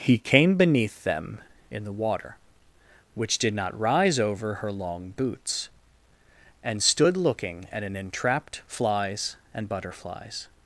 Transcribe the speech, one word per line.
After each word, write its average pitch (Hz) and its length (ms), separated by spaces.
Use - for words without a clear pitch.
He 123 140
came 160 380
beneath 151 480
them 90 340
in 107 140
the 104 80
water, 107 440
which - 240
did 110 160
not 95 260
rise 143 380
over 107 380
her 104 160
long 92 440
boots; - 540
and 110 180
stood 170 340
looking 107 560
at 107 120
an 98 120
entrapped 123 720
flies 101 680
and 107 160
butterflies. 92 800